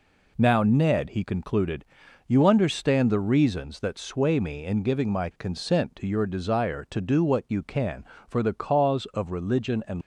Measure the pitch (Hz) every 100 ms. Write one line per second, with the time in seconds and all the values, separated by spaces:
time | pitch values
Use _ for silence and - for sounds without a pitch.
0 | _ _ _ - 120 117 107 127 160 107
1 | 71 104 95 92 - 110 90 78 _ _
2 | - - - 127 170 214 180 - - 135
3 | 123 104 98 139 143 87 71 - 98 -
4 | - 131 143 160 85 73 80 104 104 135
5 | 117 95 87 _ 98 85 - 175 95 -
6 | 98 104 104 92 87 113 110 71 71 113
7 | 90 143 165 131 - 101 - 143 110 67
8 | - - - 120 110 98 - 147 139 135
9 | - - 87 90 90 127 117 113 - 92